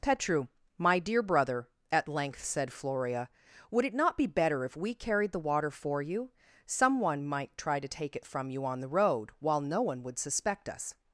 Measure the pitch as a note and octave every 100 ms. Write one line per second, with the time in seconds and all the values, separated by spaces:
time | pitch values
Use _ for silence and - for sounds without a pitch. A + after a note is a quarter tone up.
0 | C#4 C4+ - D#3 B2+ _ _ - F3 F3+
1 | E3+ A#3 G3+ D#3+ C3 B2 A#2+ _ _ D#3+
2 | D#3 D3 C#3+ B2+ - D3+ C3+ - C#3 C3+
3 | B2 A#2+ B2 _ _ - - A3+ C4 A#3
4 | E4 - B3 F3 D#3+ C#3+ B2+ D3+ G3+ A#3+
5 | A#3 G#3 G#3 F3+ D3+ D3 D3+ - D3 C#3+
6 | D3 G3 B3+ _ _ _ - - C4 C4+
7 | F#3 D3 C#3+ C#3+ C#3 - - C#3+ C3+ -
8 | D3+ - - C#3 C3 C3 C3+ B2+ C3 E3+
9 | G#3 B2 G#2+ _ D3+ D3+ C#3+ F3+ A#3+ B2+
10 | B2+ B2+ C#3+ - G#3+ G3 - - - -
11 | _